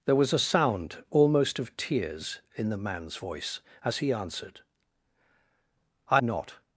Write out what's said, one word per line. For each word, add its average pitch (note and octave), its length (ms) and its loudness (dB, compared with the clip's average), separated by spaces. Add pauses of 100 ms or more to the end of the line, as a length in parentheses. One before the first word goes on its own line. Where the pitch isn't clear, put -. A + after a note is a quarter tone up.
There C#3 100 6
was C#3 180 4
a D3 60 2
sound A#2 680 0
almost D3 500 4
of B2 180 -8
tears D#2+ 640 -4 (140)
in A2 140 -2
the G#2+ 80 -2
man's F2+ 400 -8
voice D#2+ 460 -8 (240)
as A#2+ 140 -2
he C#3 140 0
answered:" G2 480 -8 (1500)
I C3 140 6
not." A2+ 360 -4 (180)